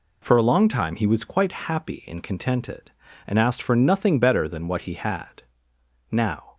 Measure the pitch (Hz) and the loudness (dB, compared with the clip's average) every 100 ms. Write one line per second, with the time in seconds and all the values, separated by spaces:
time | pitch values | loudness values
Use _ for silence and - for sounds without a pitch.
0 | _ _ - 120 117 160 220 127 82 - | _ _ 4 4 6 4 2 0 -4 -2
1 | 104 110 - - 190 - - 160 - 76 | 2 0 0 -2 -2 -4 -6 -6 -6 -12
2 | - 82 - 92 131 127 - - _ _ | -10 -12 -6 -6 -2 -4 -4 -14 _ _
3 | - - - 104 117 - - 120 135 196 | -20 -20 -2 2 2 -2 0 2 4 2
4 | 208 143 123 104 78 80 85 90 - 85 | 2 2 4 2 -2 -4 -4 -4 -4 -6
5 | 107 95 - - _ _ _ _ _ _ | -6 -6 -10 -20 _ _ _ _ _ _
6 | _ 110 110 78 - | _ -2 -2 -4 -12